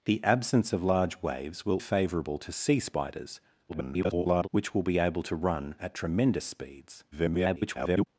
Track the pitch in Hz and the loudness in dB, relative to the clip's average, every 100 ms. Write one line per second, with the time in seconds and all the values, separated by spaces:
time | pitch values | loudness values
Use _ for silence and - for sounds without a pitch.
0 | - 110 101 123 120 123 107 92 92 92 | 2 2 4 2 4 2 4 0 4 4
1 | 90 - 78 65 71 90 104 92 - 98 | 2 0 -4 -4 -6 -6 -2 -2 0 0
2 | 92 85 71 73 - - - 143 - 76 | 2 -2 -2 -6 -6 -4 0 0 0 -4
3 | 71 - - - _ _ _ - 65 90 | -4 -8 -12 -16 _ _ _ -8 -4 -2
4 | 90 87 87 87 87 104 - 101 90 87 | 0 0 2 2 2 0 0 -2 2 2
5 | 87 85 80 82 90 80 71 73 90 - | 2 0 -4 0 0 0 -4 -8 -10 -6
6 | 85 87 131 85 - - 67 69 - - | -2 2 2 2 -6 -12 -14 -14 -20 -20
7 | _ 73 82 85 92 92 - - 87 92 | _ -2 0 2 0 0 -4 -4 0 2
8 | 98 | 2